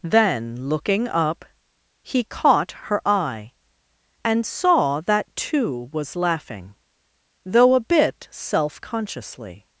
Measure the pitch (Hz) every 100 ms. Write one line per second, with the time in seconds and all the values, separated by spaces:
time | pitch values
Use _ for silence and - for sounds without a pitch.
0 | 165 220 214 123 117 120 135 202 - 202
1 | 240 - 156 165 - _ _ _ _ _
2 | - 262 233 - 294 170 175 - - 208
3 | 196 202 147 113 107 _ _ _ _ _
4 | _ _ 233 226 226 - 359 320 143 143
5 | 175 208 - - - 302 220 123 123 156
6 | 143 180 175 165 - 107 92 - _ _
7 | _ _ _ _ 190 226 247 254 226 339
8 | 160 - - - - 180 151 - - 226
9 | 208 - - - 107 87 _ _